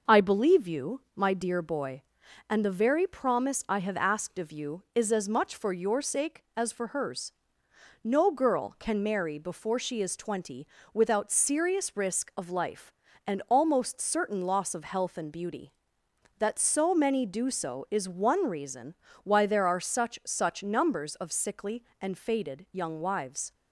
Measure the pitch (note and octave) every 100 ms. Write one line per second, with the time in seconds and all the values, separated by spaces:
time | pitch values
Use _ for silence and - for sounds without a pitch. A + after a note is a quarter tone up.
0 | - G#3+ G3 G3+ C#4 F#4 F3+ D#3 C3+ C4+
1 | _ - G3 F#3+ F3+ F3+ E3 D#3 C#3 C3+
2 | _ _ - - - A3 G3+ F3+ A3+ D#4
3 | F#4 - C4 A#3+ C4 C4 - G3+ F#3 F#3
4 | F#3+ A3 - - D#3 D3+ D3 E3+ _ A#3+
5 | G#3+ A3 G3 A#3 F#4+ - G#3+ F3+ F#3+ B3
6 | - C#4 D#4 - _ - A#3 - A#3 C#4+
7 | G#3 B2+ - _ _ _ _ _ - _
8 | A3 C#4 G4 C#4 C4 E3 G2+ - - G#3
9 | G#3 G#3 E3 D3+ E3 E3+ A3 A#3+ - A#3
10 | F#3 - - G3 - B2+ D3+ - - G#3
11 | A3+ G#3 G#3 - - C#4+ F4 F#4+ - G3+
12 | F#3+ - - - F3 F3+ D#3 - - _
13 | _ - - G3 - B3+ D#4+ C4+ - -
14 | - D#4+ F4+ G3 F3+ G3 F3+ E3+ D3+ F#3+
15 | F#3 - D3+ E3 F3 D3+ C#3 _ _ _
16 | _ _ _ _ G#3+ - - D4+ E4 F4+
17 | C#4 C4+ A#3 G3+ B3+ - C#3+ B2+ - G#3+
18 | F#3 F3+ G#3+ F4 D#4+ D#3+ C#3 B2+ B2 -
19 | _ - F#3 G#3 G#3 G#3 F3+ F3+ - -
20 | A#3 - - - F3+ - G3+ A3 E4 F#3
21 | D3+ - F3 - - - G3+ A#3 _ _
22 | F#3+ F3+ - A3+ D#3+ C3+ F#3 F#3 E3 D#3+
23 | F3 F#3+ C3 C#3+ - _ _